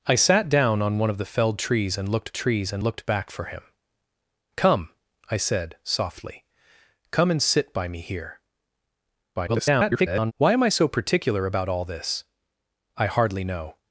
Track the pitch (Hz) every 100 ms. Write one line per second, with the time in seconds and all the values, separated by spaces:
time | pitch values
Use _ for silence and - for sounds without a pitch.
0 | - 123 - 196 185 143 127 104 104 104
1 | 110 101 101 - 113 107 - 120 98 95
2 | 98 110 - - 127 110 95 98 110 -
3 | - 104 - - 85 80 - _ _ _
4 | _ _ _ _ _ - 190 127 82 _
5 | _ _ - 107 - 101 82 - - -
6 | 95 - - - _ _ _ _ _ _
7 | _ - 180 156 - - - 98 87 87
8 | 85 92 - - _ _ _ _ _ _
9 | _ _ _ - 87 110 - 135 208 175
10 | 180 101 110 - 151 247 240 - 151 -
11 | - 180 - 101 95 98 95 90 90 82
12 | - - - _ _ _ _ _ _ -
13 | 107 - 113 95 92 87 80 - _